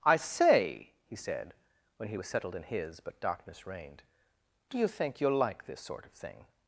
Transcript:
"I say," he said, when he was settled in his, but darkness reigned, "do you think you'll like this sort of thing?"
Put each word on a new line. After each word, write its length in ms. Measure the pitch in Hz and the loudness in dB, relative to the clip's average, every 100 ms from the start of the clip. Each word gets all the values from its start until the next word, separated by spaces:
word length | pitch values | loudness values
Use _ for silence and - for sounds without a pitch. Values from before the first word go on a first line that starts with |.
"I 120 | 151 | 6
say," 760 | 160 - - 339 156 87 57 - _ | 4 2 4 8 8 4 -6 -16 _
he 100 | _ | _
said, 380 | 113 - 69 - - _ _ _ _ | -10 -6 -6 -6 -16 _ _ _ _
when 120 | 110 | -8
he 80 | |
was 120 | 107 - | -8 -4
settled 280 | 117 92 | -4 -4
in 80 | 90 | -10
his, 380 | - 110 80 82 | -6 -6 -6 -10
but 200 | - - | -14 -6
darkness 460 | 98 87 - 80 - | -4 -4 -10 -16 -12
reigned, 360 | 95 73 71 _ _ _ _ _ _ _ | -12 -12 -18 _ _ _ _ _ _ _
"do 80 | 247 | -2
you 100 | 214 | -2
think 320 | - 151 - | 0 -4 0
you'll 180 | 139 139 | 2 4
like 280 | 120 92 | 2 -2
this 160 | - - | -12 -12
sort 240 | - - | -10 -12
of 80 | - | -12
thing?" 320 | - - 50 - _ | -14 -14 -14 -20 _